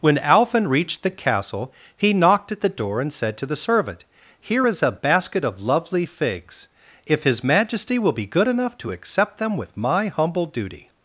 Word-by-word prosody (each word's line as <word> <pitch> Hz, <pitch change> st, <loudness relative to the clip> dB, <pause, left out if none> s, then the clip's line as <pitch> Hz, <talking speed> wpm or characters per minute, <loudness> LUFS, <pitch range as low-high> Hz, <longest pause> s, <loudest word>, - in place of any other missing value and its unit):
When 150 Hz, -3 st, +5 dB
Alfin 230 Hz, -, +4 dB
reached 160 Hz, +5 st, 0 dB
the 190 Hz, -, 0 dB
castle 125 Hz, -, -3 dB, 0.2 s
he 205 Hz, 0 st, +3 dB
knocked 200 Hz, +3 st, +4 dB
at 210 Hz, -1 st, -6 dB
the 195 Hz, -1 st, 0 dB
door 105 Hz, -1 st, -4 dB
and 145 Hz, +3 st, -3 dB
said 110 Hz, -6 st, -3 dB
to 125 Hz, -, -5 dB
the 150 Hz, -, -4 dB
servant: 220 Hz, +9 st, 0 dB, 0.4 s
'Here 250 Hz, +3 st, +1 dB
is 225 Hz, -8 st, +1 dB
a -, -, +2 dB
basket 185 Hz, +6 st, +1 dB
of 100 Hz, -3 st, -4 dB
lovely 165 Hz, -, 0 dB
figs, 95 Hz, -, -6 dB, 0.4 s
if 155 Hz, -1 st, 0 dB
his 125 Hz, -4 st, +2 dB
majesty 220 Hz, -, +2 dB
will 215 Hz, -, +2 dB
be 110 Hz, -3 st, -6 dB
good 180 Hz, -, +2 dB
enough 245 Hz, -1 st, -1 dB
to -, -, -8 dB
accept 205 Hz, +1 st, -1 dB
them 220 Hz, -2 st, -2 dB
with -, -, -9 dB
my 180 Hz, -, 0 dB
humble 170 Hz, 0 st, -1 dB
duty. 105 Hz, -, -9 dB
170 Hz, 195 wpm, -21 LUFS, 130-205 Hz, 0.4 s, When